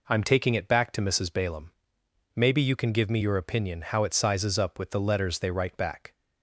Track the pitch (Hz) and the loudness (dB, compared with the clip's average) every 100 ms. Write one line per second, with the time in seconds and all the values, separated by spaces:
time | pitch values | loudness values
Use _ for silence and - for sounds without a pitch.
0 | - 113 101 135 127 113 87 120 120 - | 0 0 4 4 4 0 2 2 2 -2
1 | 98 - 92 95 92 78 80 _ _ _ | -2 -2 -2 -2 -4 -6 -12 _ _ _
2 | _ _ _ - 123 135 135 131 120 110 | _ _ _ 2 2 4 0 0 0 0
3 | 107 113 104 98 - 117 98 85 80 110 | 0 0 0 0 -2 -4 -4 -6 -4 0
4 | 107 - 110 98 104 92 92 - 95 104 | 0 0 0 0 -2 -2 -2 -4 -6 -2
5 | 101 104 95 82 95 90 92 - 87 76 | 0 0 -2 -2 -4 -2 -6 -4 -6 -6
6 | - _ _ _ | -18 _ _ _